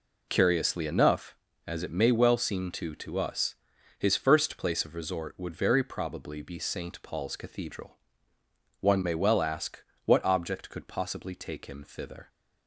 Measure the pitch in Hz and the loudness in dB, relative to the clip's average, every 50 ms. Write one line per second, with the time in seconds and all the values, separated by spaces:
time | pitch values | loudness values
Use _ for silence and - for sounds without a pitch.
0 | _ _ _ _ _ _ - - 95 90 87 82 80 - - 87 80 76 80 101 | _ _ _ _ _ _ 2 4 4 6 4 2 0 -2 -2 -2 -4 0 2 4
1 | 139 147 90 - - - - _ _ _ _ _ _ - 85 82 87 - 76 90 | 4 4 4 2 -4 -16 -20 _ _ _ _ _ _ -8 -6 -4 -4 -4 2 4
2 | 110 123 123 110 120 120 120 117 - - 101 92 92 90 - - - 80 78 _ | 4 4 6 6 4 4 4 2 0 -4 -2 -2 -4 -4 -6 -6 -6 -6 -6 _
3 | - 82 82 95 87 - - - - - - _ _ _ _ _ _ _ _ _ | -10 -6 -4 -2 -2 -2 -2 -4 -4 -4 -6 _ _ _ _ _ _ _ _ _
4 | - 101 - - - 131 147 147 - - - - - 131 98 - - 80 80 85 | 0 0 0 2 6 6 6 6 4 -2 -6 -4 -2 -2 -2 -2 -4 -6 -6 -8
5 | 82 82 90 82 80 76 - - 92 87 80 - 101 104 123 135 131 _ - - | -6 -4 -6 -6 -6 -8 -8 -6 -6 -6 -2 0 2 2 2 2 0 _ -4 -4
6 | 87 78 85 76 69 73 76 76 73 - 87 85 - - - 95 87 90 - - | -4 -4 -4 -8 -8 -8 -8 -8 -8 -8 -8 -6 -6 -6 -4 -4 -6 -8 -10 -12
7 | - - - 78 71 - - - - - - - 85 78 - - - - - _ | -10 -6 -4 -4 -4 -4 -6 -8 -10 -10 -6 -6 -6 -6 -8 -10 -14 -14 -18 _
8 | _ _ _ _ _ _ _ _ _ _ _ _ _ _ _ _ - 98 98 98 | _ _ _ _ _ _ _ _ _ _ _ _ _ _ _ _ 4 4 6 6
9 | 90 87 82 82 95 104 113 98 80 78 78 80 - - - - _ _ _ _ | 4 0 0 2 4 4 4 4 2 0 -2 -4 -6 -10 -10 -14 _ _ _ _
10 | _ - 120 135 - 95 95 90 85 - 95 - - - - 92 - - - 92 | _ 4 4 6 6 4 2 2 2 -2 -6 -6 -8 -12 -12 -12 -12 -8 -6 -6
11 | 92 - - 85 - 95 90 _ - - 80 71 - - 69 71 73 - - - | -6 -4 -6 -8 -8 -8 -10 _ -8 -8 -8 -8 -10 -12 -12 -12 -12 -12 -10 -10
12 | 71 67 67 - - _ _ _ _ _ _ _ _ | -10 -8 -10 -16 -16 _ _ _ _ _ _ _ _